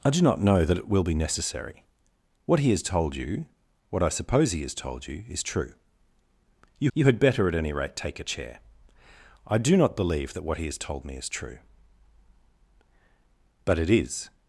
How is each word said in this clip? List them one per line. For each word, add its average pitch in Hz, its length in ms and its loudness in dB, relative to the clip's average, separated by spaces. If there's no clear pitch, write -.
"I 139 60 4
do 160 120 2
not 143 200 4
know 98 240 6
that 87 120 2
it - 100 -8
will 98 160 2
be 85 100 0
necessary. - 720 -4
What 165 140 2
he 143 120 2
has 90 100 2
told 80 340 -2
you, 76 300 -6
what 95 120 -2
I 85 80 2
suppose - 420 0
he 80 120 -4
has 67 100 -8
told 64 340 -10
you, 78 200 -10
is - 160 -8
true." - 320 -4
"You 147 140 0
you 147 120 2
had 123 140 4
better 123 300 2
at 82 60 0
any 78 180 -2
rate 71 240 -6
take - 220 -8
a - 60 -12
chair. 60 360 -10
I 110 120 0
do 139 180 4
not 160 200 4
believe 82 360 -2
that 80 120 -10
what 80 140 -2
he 82 80 -6
has 71 120 -8
told 69 260 -8
me 67 120 -10
is 64 120 -12
true." - 300 -10
"But 85 140 2
it 82 120 2
is." 82 400 0